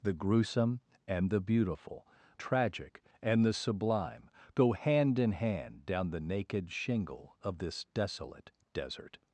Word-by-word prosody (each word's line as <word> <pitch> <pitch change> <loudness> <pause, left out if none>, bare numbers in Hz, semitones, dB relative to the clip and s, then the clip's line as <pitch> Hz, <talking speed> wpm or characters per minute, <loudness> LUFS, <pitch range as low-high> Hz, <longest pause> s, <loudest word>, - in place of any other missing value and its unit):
The 100 -2 +1
gruesome 115 +7 +2 0.3
and 95 0 +1
the 105 0 +2
beautiful, 110 +3 0 0.3
tragic 125 -7 -1 0.2
and 115 +1 +5
the 110 - +5
sublime, 110 -4 -1 0.2
go 120 -3 +6
hand 145 -4 +4
in 120 -4 +4
hand 105 -8 -4
down 95 -2 -1
the 85 - -5
naked 95 +2 -3
shingle 110 -3 -3
of - - -4
this - - -5
desolate - - -5 0.2
desert. - - -8
110 Hz, 135 wpm, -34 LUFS, 95-115 Hz, 0.3 s, go